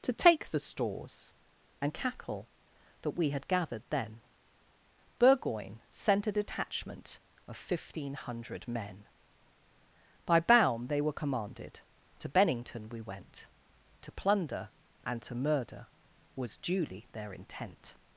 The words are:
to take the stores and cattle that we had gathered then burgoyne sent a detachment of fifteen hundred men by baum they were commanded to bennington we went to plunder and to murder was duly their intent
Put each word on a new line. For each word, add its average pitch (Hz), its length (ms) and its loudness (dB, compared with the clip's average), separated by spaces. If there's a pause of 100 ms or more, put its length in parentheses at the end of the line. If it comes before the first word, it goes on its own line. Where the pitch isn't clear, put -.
to 247 100 2
take - 360 6
the 151 100 0
stores - 760 -2 (440)
and 143 140 0
cattle 113 560 -6 (540)
that 147 100 0
we 160 180 2
had - 180 -4
gathered 180 420 0
then 113 320 -2 (960)
burgoyne 143 720 4
sent 208 360 2
a 214 60 0
detachment - 880 -4 (300)
of 107 100 -10
fifteen - 580 -4
hundred 117 540 -8
men 104 400 -6 (1200)
by 170 140 6
baum 147 460 6
they 147 160 0
were 147 120 0
commanded - 680 -4 (380)
to 139 100 -6
bennington 120 600 2
we 113 120 -6
went 101 460 -10 (540)
to - 100 -10
plunder 151 580 0 (340)
and 120 200 -2
to - 100 -4
murder 131 540 0 (480)
was 127 220 -4
duly 143 560 -2
their 107 200 -8
intent - 640 -8 (200)